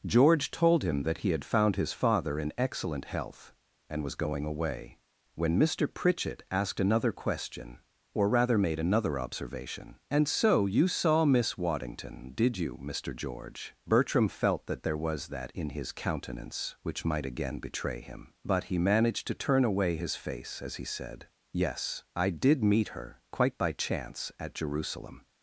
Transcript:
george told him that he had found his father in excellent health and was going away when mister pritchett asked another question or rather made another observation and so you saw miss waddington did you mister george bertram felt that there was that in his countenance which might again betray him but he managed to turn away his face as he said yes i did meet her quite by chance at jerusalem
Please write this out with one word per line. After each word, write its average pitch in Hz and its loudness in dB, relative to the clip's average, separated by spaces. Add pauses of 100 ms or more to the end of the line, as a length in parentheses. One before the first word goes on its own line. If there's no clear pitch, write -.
george 139 6
told 170 4
him 73 2
that 80 0
he 104 0
had 80 0
found 107 4
his 80 0
father 78 0
in 76 -2
excellent 87 -4
health - -8 (340)
and 78 -2
was 71 -4
going 73 -2
away 73 -4 (380)
when 82 4
mister 151 2
pritchett - -2
asked 98 0
another 110 4
question 62 -6 (340)
or 101 4
rather 120 4
made 85 2
another 82 2
observation 62 -8 (100)
and 147 4
so 156 4
you 113 4
saw 160 2
miss 131 4
waddington 62 -4
did 110 2
you 67 -2
mister 71 -6
george 58 -8 (100)
bertram 120 4
felt 95 0
that 67 -6
there 78 -2
was 80 -2
that 65 -8
in 80 -2
his 67 -6
countenance - -6
which - -6
might 78 0
again 65 -4
betray 64 -6
him 57 -14 (100)
but 92 -2
he 90 2
managed 107 2
to 110 -2
turn 135 2
away 95 2
his 80 -4
face - -8
as 67 -8
he 71 -8
said 60 -10 (240)
yes - -4 (100)
i 92 0
did 127 2
meet 104 4
her 58 -12 (120)
quite 127 0
by 85 0
chance - -6
at 78 -6
jerusalem 71 -4 (180)